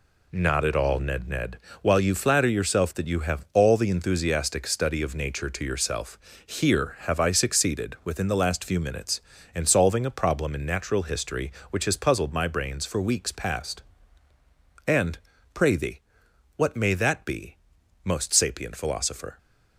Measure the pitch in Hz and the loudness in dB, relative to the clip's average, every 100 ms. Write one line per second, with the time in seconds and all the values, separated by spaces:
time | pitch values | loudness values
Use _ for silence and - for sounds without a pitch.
0 | _ _ _ 92 85 73 76 73 69 65 | _ _ _ 0 2 2 2 2 2 0
1 | 69 65 62 65 58 - - - 104 98 | -2 -4 -6 -6 -6 -10 -20 -2 4 4
2 | 98 92 143 143 127 104 95 104 90 - | 4 2 2 4 4 2 2 2 2 0
3 | 80 85 78 73 - 101 107 113 110 90 | -2 -2 -2 -4 2 6 8 6 4 0
4 | 92 90 82 78 73 73 - - 80 78 | 0 0 0 0 -2 -6 -6 -2 0 0
5 | 73 73 69 65 69 - 69 64 - 60 | -4 -4 -6 -6 -8 -6 -6 -4 -4 -4
6 | 50 - - - - - 156 82 69 - | -8 -16 -20 -20 -14 -2 2 2 0 -6
7 | - 82 85 90 120 - 95 73 55 - | -4 2 2 2 2 0 0 -2 -8 -8
8 | 87 80 95 101 90 87 - 90 73 - | -8 -4 0 2 2 0 -2 -2 -2 -6
9 | - - _ - - 85 80 98 92 113 | -6 -8 _ -20 -12 -4 4 6 6 4
10 | 131 - 90 76 76 73 71 90 - 104 | -2 -2 0 0 -2 -4 -4 -4 -2 -4
11 | 82 76 - 65 67 - - 101 - 95 | -2 -6 -6 -6 -6 -10 -8 -4 -2 0
12 | 151 131 73 82 85 73 67 69 - 107 | 2 2 0 -2 -2 -4 -6 -8 -4 -2
13 | 95 117 - - 98 65 - - - _ | -2 -2 -6 -6 -6 -6 -8 -14 -16 _
14 | _ _ _ _ _ _ _ - - 147 | _ _ _ _ _ _ _ -8 0 0
15 | 85 80 _ _ _ - 165 90 67 - | 0 -6 _ _ _ 2 2 2 -2 -8
16 | _ _ _ _ _ - 151 120 104 92 | _ _ _ _ _ -2 -2 2 0 2
17 | 120 156 - 58 - _ _ _ _ _ | 2 0 -6 -8 -10 _ _ _ _ _
18 | 95 80 - - 73 64 60 - 78 62 | -2 -2 2 2 2 -2 -10 -4 -4 -2
19 | - - - - _ _ _ | -4 -6 -12 -14 _ _ _